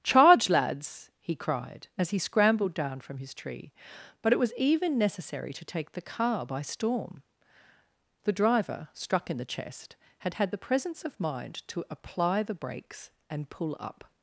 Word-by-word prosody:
"Charge, 265 - +10
lads!" 150 -4 0
he 165 - -4
cried, 125 -3 -5
as 180 -3 0
he 200 - 0
scrambled 210 0 +4
down 140 -4 -3
from 135 +1 -11
his 135 0 -10
tree. - - -10 0.5
But 225 +1 +6
it - - +2
was 245 -2 +2
even 310 +2 +3
necessary 200 -9 -2
to 165 - -11
take 160 -3 -6
the 180 - -8
car 230 +4 -1
by 135 0 -5
storm. 225 - -3 1.0
The 210 - +2
driver, 215 +3 +1
struck - - -2
in - - -3
the - - -6
chest, - - -9 0.2
had - - -4
had 205 -3 0
the 205 - -5
presence 310 - -2
of 305 - -7
mind 150 -6 -5
to - - -5
apply 180 +5 -1
the 215 0 -5
brakes 170 - -10 0.2
and 150 -2 -6
pull 160 -4 -5
up. - - -11
200 Hz, 175 wpm, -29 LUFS, 155-235 Hz, 1.0 s, Charge